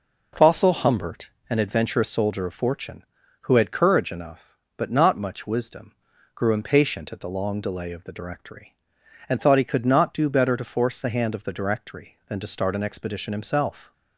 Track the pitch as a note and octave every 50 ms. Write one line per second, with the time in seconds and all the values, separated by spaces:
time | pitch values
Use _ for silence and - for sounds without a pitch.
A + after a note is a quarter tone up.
0 | _ _ _ _ _ _ - - D#3 D#3+ E3 - - F#3 F3 - - D3+ B2 F#2+
1 | F#2 E2+ - _ - _ _ _ _ _ A#2+ A2 G#2+ G2 - A#2 A2+ A2+ - B2+
2 | G#2+ - - - G#2+ G#2 G2 G2+ F#2 F2+ - - B2+ B2 C3+ - - - - E2+
3 | _ _ _ _ _ _ _ _ - - C3 A#2 G#2+ - - - E3+ F#3+ G3 C#3
4 | F2 - F#2 E2+ F2 D#2+ E2 - - _ _ _ _ _ _ - A2+ - A2+ C3+
5 | D#3+ F#3 - G2 G#2 F#2+ - - - A2 A2 A#2+ A#2 - - - - F#2+ _ _
6 | _ _ _ _ _ _ _ - B2 A2+ A2 G#2+ G#2 - - C#3+ D3 - - G2
7 | D#2 - - - - F2+ F#2 F#2+ G2 G#2 G2+ G#2 G#2 G2+ F#2 F2+ F2 F2 F2 E2
8 | _ - F2 - F2+ F2 F2+ - _ - - - - - _ _ _ _ _ _
9 | _ _ - - - - C3+ A2 - D3 C#3 C3+ B2+ - - B2+ A2+ B2+ C3 D3+
10 | E3+ C#3+ - - D3+ D3 C3+ C3+ B2+ C3 B2 A#2 B2 - - B2+ A#2+ B2+ - -
11 | - B2 G#2+ A#2+ A#2+ A2 G#2+ G2+ - - F#2 - G2 G2 G#2+ - _ - - -
12 | - - _ _ _ _ G#2+ G2 G#2 - - - G2 F#2+ F#2 G2+ G#2 G#2 - -
13 | - G#2 G2+ F#2+ - - G#2 G#2 G#2 - - D3 C#3+ - - - - - _ _
14 | _ _ _